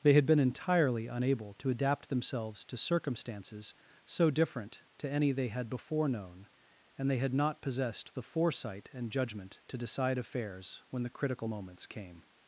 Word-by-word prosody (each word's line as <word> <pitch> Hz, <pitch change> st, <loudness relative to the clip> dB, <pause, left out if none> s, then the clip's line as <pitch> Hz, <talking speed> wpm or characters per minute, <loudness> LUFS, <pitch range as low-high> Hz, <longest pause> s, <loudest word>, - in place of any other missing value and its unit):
They 145 Hz, -2 st, +10 dB
had 145 Hz, -1 st, +9 dB
been 155 Hz, 0 st, +7 dB
entirely 130 Hz, -3 st, +4 dB
unable 120 Hz, -4 st, 0 dB
to 130 Hz, +5 st, -3 dB
adapt 135 Hz, +3 st, +1 dB
themselves 120 Hz, -4 st, -1 dB
to 125 Hz, -, -8 dB
circumstances 115 Hz, -, -2 dB, 0.3 s
so 165 Hz, -2 st, +4 dB
different 130 Hz, -8 st, 0 dB, 0.2 s
to 145 Hz, -, -4 dB
any 145 Hz, 0 st, +4 dB
they 130 Hz, -2 st, 0 dB
had 120 Hz, +1 st, -4 dB
before 155 Hz, +5 st, 0 dB
known, 100 Hz, -6 st, -5 dB, 0.5 s
and 135 Hz, 0 st, +1 dB
they 135 Hz, -, +3 dB
had 130 Hz, +1 st, 0 dB
not 145 Hz, +2 st, +2 dB
possessed 130 Hz, -4 st, -2 dB
the 130 Hz, -, -5 dB
foresight 130 Hz, -, -1 dB
and 120 Hz, -3 st, -5 dB
judgment 105 Hz, -7 st, -3 dB
to 125 Hz, -, -6 dB
decide 130 Hz, +2 st, 0 dB
affairs 105 Hz, -7 st, -5 dB
when 125 Hz, -1 st, -2 dB
the 120 Hz, -, -3 dB
critical 130 Hz, -3 st, -2 dB
moments 100 Hz, -5 st, -6 dB
came. 90 Hz, -6 st, -12 dB
125 Hz, 170 wpm, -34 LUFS, 110-140 Hz, 0.5 s, They